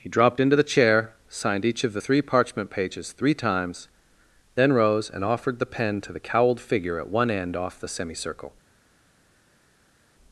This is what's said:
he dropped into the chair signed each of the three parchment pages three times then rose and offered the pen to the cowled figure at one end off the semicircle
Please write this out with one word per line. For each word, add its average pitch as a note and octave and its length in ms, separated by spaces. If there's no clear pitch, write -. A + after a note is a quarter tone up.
he G2 80
dropped A#2+ 320
into C#3 160
the C#3+ 80
chair A2+ 520
signed G2+ 360
each A#2 180
of A#2 100
the G2+ 80
three C3+ 240
parchment A#2 480
pages F#2 440
three C#3 200
times F#2 540
then C3+ 180
rose A2 360
and F#2 140
offered A#2+ 340
the B2 80
pen G#2 360
to - 100
the E2 80
cowled A#2+ 400
figure F2 400
at - 80
one A2+ 240
end F2+ 240
off F2+ 240
the F2+ 80
semicircle D#2+ 640